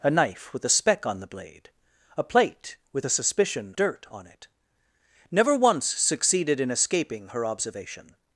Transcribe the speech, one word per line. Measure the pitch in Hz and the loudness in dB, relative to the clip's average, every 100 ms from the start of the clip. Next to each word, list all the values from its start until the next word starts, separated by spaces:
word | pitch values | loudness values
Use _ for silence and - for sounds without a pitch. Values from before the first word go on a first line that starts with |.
A | 143 | 2
knife | 160 131 90 - | 2 0 -2 -10
with | 139 | -6
a | 123 | 2
speck | - - 196 | 4 4 2
on | - 98 | -2 -6
the | 95 | -10
blade, | 95 90 76 - _ _ _ _ - | -14 -14 -20 -20 _ _ _ _ -6
a | |
plate | 151 240 190 - - - _ | 2 2 2 -2 -18 -20 _
with | 135 | -8
a | 131 | -4
suspicion | - 123 - 196 131 101 | -2 -2 0 0 -2 -8
dirt | 95 196 - - | -2 -2 -2 -16
on | 104 | -18
it, | 87 _ - _ _ _ _ _ _ _ _ | -18 _ -20 _ _ _ _ _ _ _ _
never | 180 233 | 2 4
once | 285 247 160 | 6 4 4
succeeded | - - - 151 - 185 151 135 | -2 -2 -2 0 0 2 2 0
in | 127 | 0
escaping | 120 - 180 151 110 98 | 0 0 0 -2 -8 -8
her | 120 | -6
observation. | 113 110 113 101 90 - - _ _ | -4 -4 -6 -8 -12 -16 -18 _ _